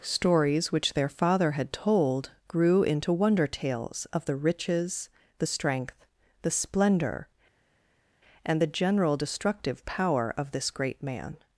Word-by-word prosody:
Stories 160 -3 +3
which 155 -3 +1
their 140 -2 0
father 170 +3 +2
had 140 -3 -4
told 150 -12 +1 0.2
grew 170 +3 +4
into 150 +1 +1
wonder 200 -2 +4
tales 130 -4 -5
of 170 -2 -3
the 145 - -1
riches, 170 +4 -1 0.3
the 160 - -1
strength, 140 -5 -2 0.4
the 165 - -1
splendor, 195 -3 +1 1.2
and 160 -1 0
the 165 +1 +3
general 180 -1 +2
destructive 150 +1 -3
power 140 -12 0
of 145 -1 -5
this 130 0 -1
great 135 -2 -5
man. 130 -4 -8
160 Hz, 135 wpm, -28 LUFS, 140-175 Hz, 1.2 s, grew